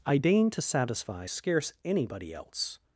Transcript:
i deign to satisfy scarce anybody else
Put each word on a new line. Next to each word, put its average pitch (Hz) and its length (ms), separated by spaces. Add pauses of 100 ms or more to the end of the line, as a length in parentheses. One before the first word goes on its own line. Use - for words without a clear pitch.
i 143 140
deign 190 360
to 170 100
satisfy 110 640
scarce 160 480 (100)
anybody 98 520
else - 440 (180)